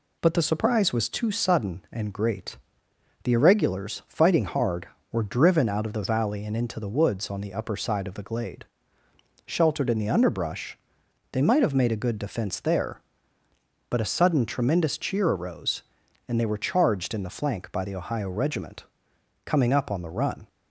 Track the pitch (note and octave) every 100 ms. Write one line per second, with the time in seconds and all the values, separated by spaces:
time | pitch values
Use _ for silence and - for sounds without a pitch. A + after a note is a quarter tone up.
0 | _ _ E3 E3+ - D#3 A3+ A#3+ G3 A#2+
1 | - - A3+ G3+ - E3+ G#2+ F2 _ A#2
2 | G#2 G2 A2+ F#2+ - - _ _ _ _
3 | _ _ - A#2 D3 G#3 C#3+ F#2+ G2 -
4 | _ - E3+ E3+ F#2 C#3 A2 F2 - _
5 | _ A#2+ G#2 A#2+ E3 E3+ A2+ G#2 G#2+ A2
6 | G2 A2+ G#2+ G#2 G#2+ A2+ A#2+ - G#2 A#2
7 | D#3 F#2+ - G2+ G2+ G2 G#2 G2+ - G#2
8 | F#2+ F#2+ F#2+ A2+ G#2+ - - _ _ _
9 | _ _ _ _ - - D#3+ D3+ B2 A2+
10 | G#2 F#3 B3 G2 E2 - - - _ _
11 | _ _ _ C3+ C#3+ C#4 D#3+ C3+ A#2+ A2
12 | A#2+ G#2+ G2+ - G#2+ - D#3 D#3+ B1+ -
13 | _ _ _ _ _ _ _ _ _ A#2+
14 | A2 - F3+ E3 A2+ - A#2+ E3+ D#3+ -
15 | - G3 F3+ F#2 F2+ D#2+ - - _ _
16 | _ _ - A#2 A2+ G#2+ - F#3 D3+ G2
17 | - G#2+ F#2 - D3 G2 - F#2 F#2+ F#2+
18 | E2+ A#2 G2 F#2 D3 A#2+ D#2+ - - _
19 | _ _ _ _ - D3 B2 C#3 - G2
20 | E2+ F2+ C3 - - _ _